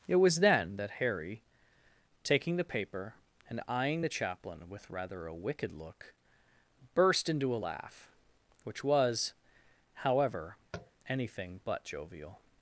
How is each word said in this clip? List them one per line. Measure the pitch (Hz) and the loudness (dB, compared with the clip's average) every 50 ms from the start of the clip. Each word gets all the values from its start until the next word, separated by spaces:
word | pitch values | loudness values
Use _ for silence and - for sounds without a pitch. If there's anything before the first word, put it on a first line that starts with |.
| _ | _
It | - 180 | 4 6
was | 180 190 180 160 165 | 6 6 6 6 6
then | 190 208 175 113 87 87 101 | 6 6 6 4 2 -2 -4
that | 98 101 101 - - | -6 -6 -6 -4 0
Harry, | 131 123 104 85 78 90 107 110 _ _ _ _ _ _ _ _ _ _ _ _ _ _ _ _ _ | 0 0 0 -2 -4 -8 -10 -12 _ _ _ _ _ _ _ _ _ _ _ _ _ _ _ _ _
taking | - 147 135 - 170 170 | 2 2 2 2 0 -2
the | 175 170 | -2 -2
paper | - - 113 95 - - 92 95 110 - - _ _ _ _ - - | -2 -2 -4 -4 -4 -6 -8 -8 -8 -12 -18 _ _ _ _ -12 -8
and | 117 117 - | -8 -8 -4
eyeing | - 123 123 131 143 156 165 | -2 -2 0 0 0 0 0
the | 165 156 | -2 -2
chaplain | - - 117 92 90 - - 92 85 80 85 87 | -2 -2 -4 -4 -4 -6 -10 -12 -10 -10 -12 -12
with | 92 - - - | -12 -14 -12 -8
rather | 90 92 92 90 95 90 82 | -6 -6 -6 -6 -6 -8 -8
a | 82 82 | -8 -8
wicked | 85 90 120 147 - - 98 80 | -4 -4 -4 -4 -4 -6 -6 -6
look, | 76 80 80 - _ - - _ _ _ _ _ _ _ _ _ _ _ _ _ _ 127 - _ | -10 -12 -12 -14 _ -20 -20 _ _ _ _ _ _ _ _ _ _ _ _ _ _ -20 -2 _
burst | 170 185 190 180 - - 170 | 6 6 6 6 4 2 0
into | 160 147 135 131 120 | 0 2 2 2 0
a | |
laugh, | 113 95 85 78 - - - - - - - _ _ _ _ _ _ _ _ _ _ _ | 0 -2 -4 -4 -6 -10 -14 -16 -18 -20 -20 _ _ _ _ _ _ _ _ _ _ _
which | 113 107 - - | -10 -10 -4 0
was, | 139 143 143 131 123 117 110 - - - _ _ _ _ - _ - _ _ _ _ _ | 4 4 6 4 4 2 0 -4 -4 -6 _ _ _ _ -20 _ -20 _ _ _ _ _
however, | - - 135 127 139 143 123 92 87 78 78 - _ _ _ - - - - _ _ _ | -2 2 4 4 4 4 2 0 -4 -8 -8 -14 _ _ _ -12 -12 -12 -16 _ _ _
anything | - 131 131 123 107 - - 92 90 90 92 _ | -4 -2 -2 -2 -4 -4 -8 -8 -8 -10 -8 _
but | 113 95 - _ | -4 -4 -4 _
jovial. | - - 73 - 85 90 78 73 78 107 - _ _ _ _ | -8 -8 -8 -8 -10 -12 -12 -12 -12 -14 -18 _ _ _ _